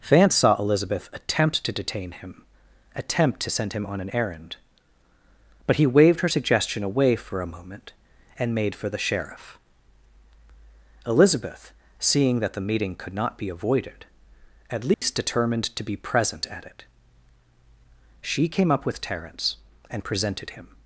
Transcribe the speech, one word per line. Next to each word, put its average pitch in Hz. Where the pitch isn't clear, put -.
Vance 170
saw 107
Elizabeth 101
attempt -
to -
detain 95
him, -
attempt -
to -
send 104
him 104
on 98
an 95
errand. 87
But 123
he 147
waved 156
her 175
suggestion 120
away 117
for 95
a 90
moment 87
and 117
made 107
for 104
the 98
sheriff. -
Elizabeth, 131
seeing 127
that 101
the 104
meeting 101
could 95
not 110
be 101
avoided, 104
at 110
least -
determined 117
to 117
be 101
present -
at -
it. -
She -
came 175
up 135
with -
Terence -
and 107
presented 101
him. 90